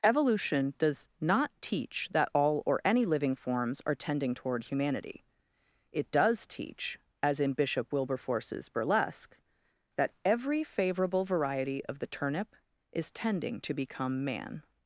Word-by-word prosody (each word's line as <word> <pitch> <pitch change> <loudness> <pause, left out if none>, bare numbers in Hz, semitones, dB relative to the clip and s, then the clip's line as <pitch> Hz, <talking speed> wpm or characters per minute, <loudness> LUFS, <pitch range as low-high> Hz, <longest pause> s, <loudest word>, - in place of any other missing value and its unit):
"Evolution 210 - +4
does 155 -3 +1
not 190 - +3
teach - - -3
that - - +4
all 145 0 +4
or - - +2
any 235 +5 +5
living 145 -6 +2
forms 125 0 -2
are 150 - +2
tending 140 -5 -1
toward 125 -2 -3
humanity. 140 +1 -2 0.7
It - - -3
does 225 0 +4
teach, - - -6 0.2
as 145 0 +3
in 140 -1 +2
Bishop 140 0 0
Wilberforce's 135 -2 -2
burlesque, - - 0 0.6
'that - - +2
every 265 +10 +2
favorable 185 - +1
variety 135 -6 0
of 140 - -8
the - - -4
turnip 155 +10 -3 0.4
is 165 -1 -3
tending 215 -7 -2
to 150 - -2
become 130 -1 -3
man.' 135 -2 -5
145 Hz, 135 wpm, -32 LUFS, 135-190 Hz, 0.7 s, any